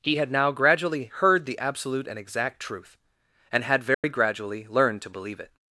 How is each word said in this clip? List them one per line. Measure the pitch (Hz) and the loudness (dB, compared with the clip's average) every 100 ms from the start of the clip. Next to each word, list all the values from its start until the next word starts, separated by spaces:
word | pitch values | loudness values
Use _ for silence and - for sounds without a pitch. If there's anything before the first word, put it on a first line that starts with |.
He | 151 | 0
had | 151 139 | 0 0
now | 139 143 | 2 0
gradually | 135 143 170 175 156 | 4 4 4 2 -4
heard | 120 - 190 185 | -8 2 4 4
the | 147 - | 0 -4
absolute | 131 135 135 131 135 | -4 -4 -4 -4 -6
and | 107 | -12
exact | 101 117 127 _ | -6 -4 -4 _
truth, | - 98 - _ _ _ _ _ _ | -10 -10 -12 _ _ _ _ _ _
and | 123 | -2
had | 120 135 | 2 0
very | 120 135 151 | 2 0 0
gradually | 139 110 107 101 107 110 | 2 0 0 -8 -8 -2
learned | 117 131 104 | 2 2 0
to | - | -10
believe | 95 98 101 | -10 -10 -10
it. | 85 _ _ | -14 _ _